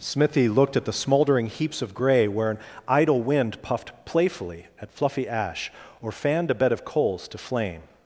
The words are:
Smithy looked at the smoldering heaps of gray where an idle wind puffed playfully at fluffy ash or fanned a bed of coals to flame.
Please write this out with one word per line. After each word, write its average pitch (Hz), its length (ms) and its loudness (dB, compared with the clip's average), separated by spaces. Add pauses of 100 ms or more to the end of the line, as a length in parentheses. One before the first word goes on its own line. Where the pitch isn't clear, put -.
Smithy 139 460 2
looked 135 260 4
at 123 100 0
the 107 80 -2
smoldering 139 520 2
heaps 151 380 -4
of 101 100 -8
gray 123 340 4
where 107 220 0
an 110 80 -4 (300)
idle 147 340 4
wind 120 400 -2
puffed - 300 -6 (120)
playfully 92 640 -2 (160)
at 104 100 -14
fluffy 135 380 -2
ash 107 420 -4 (300)
or 110 100 -6
fanned 156 380 -2
a 127 60 2
bed 120 160 2
of 113 120 -2
coals 107 440 -2
to - 100 -14
flame. 98 440 -4 (240)